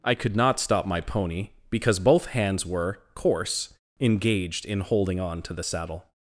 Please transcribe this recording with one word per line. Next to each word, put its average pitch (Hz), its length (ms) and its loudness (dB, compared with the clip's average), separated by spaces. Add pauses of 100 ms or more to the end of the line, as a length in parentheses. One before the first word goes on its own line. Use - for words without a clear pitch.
I 123 120 2
could 107 200 -2
not 127 240 4
stop 101 260 0
my 87 160 -2
pony, 90 500 -4 (180)
because 110 300 2
both 135 280 6
hands 98 380 0
were, 87 380 -4 (120)
course, - 580 -2 (260)
engaged 107 680 0
in 101 160 -4
holding 95 380 0
on 85 240 -4
to - 100 -12
the 85 100 -8
saddle. 82 480 -8 (140)